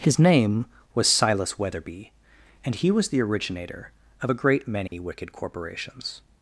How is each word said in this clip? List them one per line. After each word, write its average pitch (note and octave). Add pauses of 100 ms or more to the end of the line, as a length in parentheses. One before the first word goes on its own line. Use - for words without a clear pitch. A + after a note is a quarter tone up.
His C#3
name B2 (300)
was A#2
Silas G2+
Weatherby, F#2 (520)
and B2+
he F3
was G3+
the C3+
originator G2+ (300)
of B2+
a C3
great C#3
many F#2+
Wicked F2
Corporations. - (200)